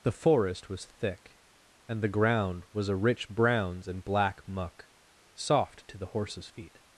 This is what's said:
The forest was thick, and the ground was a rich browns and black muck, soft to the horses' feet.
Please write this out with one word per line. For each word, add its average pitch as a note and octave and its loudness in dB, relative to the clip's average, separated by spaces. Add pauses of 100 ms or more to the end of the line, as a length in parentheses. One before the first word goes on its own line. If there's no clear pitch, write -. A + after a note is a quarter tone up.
The B2+ 2
forest A2 2
was - -8
thick, - -6 (440)
and A2 -4
the G#2+ 2
ground G#2 2
was G2+ -2
a G2+ 0
rich A2+ 0
browns G2+ 0
and F#2 -8
black G2 0
muck, F#2+ -8 (460)
soft - 0
to - -16
the F#2 -8
horses' G#2 -6
feet. - -18 (180)